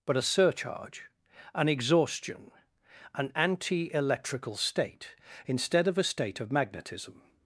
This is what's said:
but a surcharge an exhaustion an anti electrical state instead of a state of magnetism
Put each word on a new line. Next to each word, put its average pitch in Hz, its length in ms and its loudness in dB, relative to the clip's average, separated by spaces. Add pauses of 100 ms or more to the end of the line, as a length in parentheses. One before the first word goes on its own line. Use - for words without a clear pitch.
but 131 120 2
a 131 40 2
surcharge - 880 0 (440)
an 151 160 2
exhaustion 143 800 2 (640)
an 139 200 -2
anti 175 580 0
electrical 135 600 -2
state - 600 -4 (300)
instead 170 420 2
of 180 100 2
a 190 60 2
state 110 360 -2
of 110 120 -6
magnetism 101 720 -4 (220)